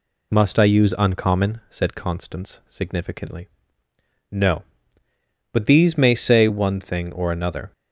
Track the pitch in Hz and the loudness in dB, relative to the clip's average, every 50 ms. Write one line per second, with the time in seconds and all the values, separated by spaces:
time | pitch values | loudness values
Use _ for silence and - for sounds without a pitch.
0 | _ _ _ _ _ _ 107 104 104 101 - - 104 101 104 104 104 101 - - | _ _ _ _ _ _ 2 2 2 2 2 2 4 4 4 4 4 2 2 0
1 | 104 95 92 - - 95 92 92 98 104 110 113 _ _ - - 95 87 - - | 0 0 0 -2 0 0 0 2 0 -2 -2 -8 _ _ -6 -4 -4 -4 -4 -6
2 | - 92 87 87 - - - 87 92 - - - _ _ - - 95 90 - 87 | -6 -6 -6 -6 -8 -12 -12 -12 -12 -12 -16 -20 _ _ -10 -10 -8 -6 -6 -8
3 | 85 - 104 - - 82 82 85 95 _ _ _ _ _ _ _ _ _ _ _ | -8 -8 -10 -10 -12 -12 -12 -14 -14 _ _ _ _ _ _ _ _ _ _ _
4 | _ _ _ _ _ _ 101 101 98 95 82 80 - _ _ _ _ _ _ _ | _ _ _ _ _ _ -4 0 0 0 0 -2 -6 _ _ _ _ _ _ _
5 | _ _ _ _ _ _ _ _ _ _ - 113 104 - 143 156 170 175 160 - | _ _ _ _ _ _ _ _ _ _ -4 -2 2 4 4 4 4 2 2 2
6 | 135 123 120 - - - 120 113 110 110 104 104 101 98 98 95 - - 90 87 | 2 2 2 0 2 2 4 4 4 2 2 0 -2 -2 -2 -4 -8 -6 -6 -6
7 | 87 87 - - 90 85 85 85 87 90 85 67 - - _ _ _ _ | -6 -8 -6 -4 -4 -4 -2 -2 -4 -6 -6 -8 -14 -14 _ _ _ _